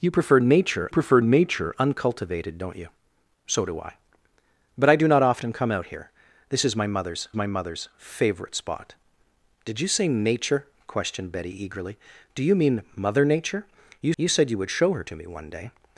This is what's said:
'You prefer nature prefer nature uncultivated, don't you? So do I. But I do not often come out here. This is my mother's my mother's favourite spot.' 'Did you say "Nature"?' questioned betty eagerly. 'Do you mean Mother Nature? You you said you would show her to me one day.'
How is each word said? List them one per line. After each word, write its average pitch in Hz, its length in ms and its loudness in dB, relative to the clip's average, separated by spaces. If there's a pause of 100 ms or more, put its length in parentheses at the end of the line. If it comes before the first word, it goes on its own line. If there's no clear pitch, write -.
'You 175 80 2
prefer - 280 6
nature 127 520 2
prefer 131 300 4
nature 117 580 2
uncultivated, 90 800 -2
don't 90 180 -8
you? 85 120 -12 (580)
So 104 180 -2
do 82 160 -6
I. 80 120 -14 (840)
But 139 140 6
I 156 40 8
do 156 120 2
not 143 160 6
often 123 280 2
come 117 200 -2
out 95 160 -4
here. - 240 -14 (400)
This 131 120 -2
is 107 140 0
my 107 100 0
mother's 92 500 -4
my 104 100 -2
mother's 90 500 -6
favourite - 580 -4
spot.' - 400 -10 (720)
'Did 110 140 -8
you 175 80 -4
say 196 200 0
"Nature"?' 117 600 0 (200)
questioned 95 440 -6
betty 87 200 -8
eagerly. 95 480 -10 (340)
'Do 135 100 -6
you 180 120 4
mean 139 280 2 (120)
Mother 104 300 2
Nature? 165 420 -2 (340)
You 156 160 0
you 165 140 -2
said 147 200 2
you 113 80 -2
would 95 140 -4
show 185 220 2
her 110 100 -6
to 82 140 -12
me 82 100 -14
one 80 220 -14
day.' 85 220 -14 (260)